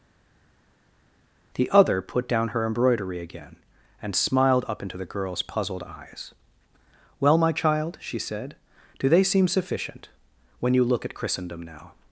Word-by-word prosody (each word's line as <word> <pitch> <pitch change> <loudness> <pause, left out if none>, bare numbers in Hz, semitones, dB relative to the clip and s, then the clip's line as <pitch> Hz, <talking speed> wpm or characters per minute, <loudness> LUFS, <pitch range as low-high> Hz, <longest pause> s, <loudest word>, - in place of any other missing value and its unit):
The 125 - 0
other 195 - +6
put 125 +6 -4
down 115 -2 0
her 115 +1 -2
embroidery 110 -5 0
again, 85 -1 -13 0.4
and - - -6
smiled 130 -1 +3
up 105 - -6
into 95 -2 -8
the 95 - -7
girl's 95 -1 -4
puzzled - - -5
eyes. - - -13 0.9
"Well, 145 +4 +5
my 165 0 +3
child," 155 +2 0
she - - -6
said, - - -6 0.4
"do 135 - +1
they 170 +7 +6
seem 190 -1 +4
sufficient, 185 +1 -4 0.5
when 125 +1 +1
you 125 0 +5
look 125 -1 0
at - - -7
Christendom 85 -2 -4
now? 80 -2 -15
125 Hz, 150 wpm, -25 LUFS, 95-155 Hz, 0.9 s, other